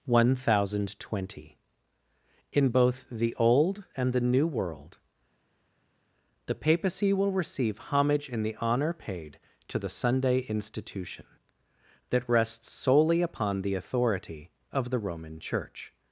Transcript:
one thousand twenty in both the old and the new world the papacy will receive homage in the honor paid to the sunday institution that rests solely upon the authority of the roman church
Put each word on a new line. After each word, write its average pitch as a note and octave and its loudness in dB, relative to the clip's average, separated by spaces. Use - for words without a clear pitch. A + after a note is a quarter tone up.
one A#2+ 6
thousand G#2 0
twenty F#2 -8
in C#3 2
both B2+ 2
the A#2 -2
old D3+ 2
and B2+ 0
the B2 2
new B2+ 2
world E2+ -6
the A#2+ -4
papacy E3+ 0
will G3 0
receive C#3 -2
homage D3 2
in A2+ -2
the A2 -2
honor C3 0
paid E2+ -10
to A2+ -4
the F#2+ -4
sunday B2+ 0
institution G#2 -6
that B2+ -2
rests A#2 2
solely D#3+ 4
upon G2+ -2
the G2 0
authority F#2 -2
of B2 -4
the B2 0
roman E2 -6
church - -8